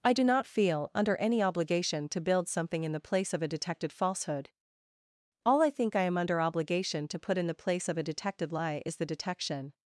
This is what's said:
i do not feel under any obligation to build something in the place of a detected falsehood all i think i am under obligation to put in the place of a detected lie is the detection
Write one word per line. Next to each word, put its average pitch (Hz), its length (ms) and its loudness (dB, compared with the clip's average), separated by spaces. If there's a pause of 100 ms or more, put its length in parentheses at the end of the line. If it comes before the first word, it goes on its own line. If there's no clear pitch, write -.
i 247 100 6
do 254 120 4
not 254 220 4
feel 165 480 2
under 208 220 2
any 226 260 2
obligation 170 680 0
to 175 140 -4
build 180 260 2
something 165 360 -2
in 156 80 -2
the 156 80 -4
place 190 340 -2
of 160 80 -2
a 156 60 -2
detected 160 440 -4
falsehood 170 580 -4 (960)
all 269 160 4
i 311 80 6
think 240 260 0
i 196 80 4
am 180 140 2
under 175 240 2
obligation 165 680 0
to 165 100 -6
put 185 180 -2
in 175 100 0
the 165 80 -2
place 180 340 -2
of 165 100 -2
a 165 40 -2
detected 160 480 -4
lie 160 340 -2
is - 120 -8
the 165 80 -2
detection 151 680 -6 (200)